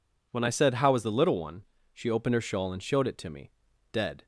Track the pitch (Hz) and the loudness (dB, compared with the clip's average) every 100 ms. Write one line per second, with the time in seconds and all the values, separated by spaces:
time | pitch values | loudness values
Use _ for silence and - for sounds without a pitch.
0 | _ _ _ 120 120 - 143 120 139 131 | _ _ _ -4 -2 2 2 4 4 4
1 | 110 110 175 107 78 87 - _ _ - | 2 2 2 2 -4 -12 -20 _ _ -6
2 | 120 113 127 120 - 101 92 95 - 139 | -2 0 2 0 0 -2 -2 -4 -2 0
3 | 127 - 90 71 67 _ _ _ _ 110 | 0 -4 -12 -12 -16 _ _ _ _ -4
4 | 98 73 | -4 -6